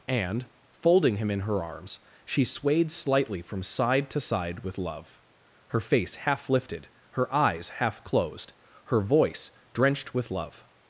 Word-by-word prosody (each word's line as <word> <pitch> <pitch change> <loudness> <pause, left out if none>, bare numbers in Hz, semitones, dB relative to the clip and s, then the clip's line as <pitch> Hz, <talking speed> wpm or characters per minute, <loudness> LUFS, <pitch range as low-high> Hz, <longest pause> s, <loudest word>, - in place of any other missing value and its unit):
And, 120 -1 -1 0.2
folding 170 - +4
him 105 0 -2
in 100 -1 -1
her 100 -2 -1
arms, 80 -2 -9 0.3
she 135 - +2
swayed 150 +5 +2
slightly 135 - +1
from 95 +2 -8
side 130 +6 +2
to 150 - 0
side 90 -9 -2
with 95 0 -7
love, 90 -3 -8 0.5
her - - 0
face - - +1
half 140 -1 -1
lifted, 130 -1 -1 0.2
her - - -1
eyes - - +2
half - - -2
closed, - - -1 0.3
her 115 - +2
voice 100 - +2 0.2
drenched 140 +2 +1
with 125 -2 -2
love. - - -7
120 Hz, 155 wpm, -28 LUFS, 100-140 Hz, 0.5 s, folding